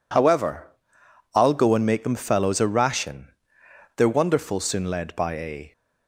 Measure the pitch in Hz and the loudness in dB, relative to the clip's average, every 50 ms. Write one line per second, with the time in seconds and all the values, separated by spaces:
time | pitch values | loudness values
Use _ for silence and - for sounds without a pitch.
0 | _ _ - 135 127 156 170 147 107 80 69 - - - _ _ _ _ _ _ | _ _ 0 2 4 4 2 2 -2 -6 -6 -8 -18 -20 _ _ _ _ _ _
1 | _ _ - _ _ _ - 107 117 139 147 139 131 113 113 110 110 110 113 110 | _ _ -20 _ _ _ 2 4 4 4 4 4 4 4 4 2 2 0 0 0
2 | - 127 123 - - - 117 98 98 98 98 - 113 104 101 117 123 135 131 - | -2 -4 -6 -6 -2 0 0 2 2 0 0 0 -2 0 2 0 0 0 -2 -6
3 | - 78 71 67 67 _ _ _ _ _ _ _ _ - - - - _ _ - | -8 -8 -12 -16 -18 _ _ _ _ _ _ _ _ -20 -20 -20 -20 _ _ 2
4 | 120 117 113 143 160 175 160 - - - 101 95 - - - 98 92 90 90 87 | 2 2 4 2 2 2 0 -2 -2 -4 -6 -6 -4 -4 -4 -4 -4 -4 -4 -6
5 | 85 80 - - 85 85 82 78 82 80 76 71 73 76 _ _ _ _ _ _ | -6 -8 -6 -4 -4 -4 -4 -6 -8 -10 -10 -12 -14 -18 _ _ _ _ _ _
6 | _ | _